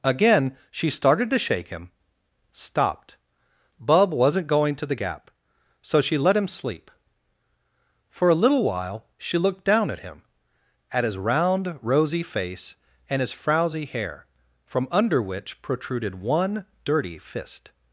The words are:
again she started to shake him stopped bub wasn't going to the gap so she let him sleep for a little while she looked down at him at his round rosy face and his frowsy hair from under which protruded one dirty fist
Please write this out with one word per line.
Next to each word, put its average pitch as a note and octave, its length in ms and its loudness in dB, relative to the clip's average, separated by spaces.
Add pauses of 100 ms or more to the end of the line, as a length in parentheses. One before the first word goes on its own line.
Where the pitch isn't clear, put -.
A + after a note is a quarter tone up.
again C#3 540 2 (140)
she - 180 -2
started E3+ 400 4
to B3+ 100 2
shake F2+ 280 -2
him F2 240 -12 (600)
stopped - 680 -4 (640)
bub E3+ 340 4
wasn't C3+ 320 2
going D3 300 2
to C#3+ 100 -6
the C#3 100 -2
gap F#2+ 380 -6 (500)
so - 200 2
she D3+ 160 0
let E3 180 2
him G3+ 140 0
sleep - 420 -8 (1200)
for - 180 0
a E3+ 80 6
little B3 280 4
while F#2+ 420 -4 (120)
she - 200 -4
looked F#3 260 0
down G3+ 260 2
at F#2 120 -8
him D#2+ 220 -14 (680)
at B2 140 0
his G#2 120 -2
round E3 640 -2
rosy D3+ 420 0
face F#2 520 -6 (340)
and C3+ 120 0
his B2 100 -2
frowsy D#3 540 -2
hair G2 400 -8 (400)
from C3+ 260 -2
under F3+ 300 2
which F#2 400 -8
protruded A#2 540 -6
one E3+ 500 -2 (180)
dirty A2+ 340 -2
fist - 540 -12 (220)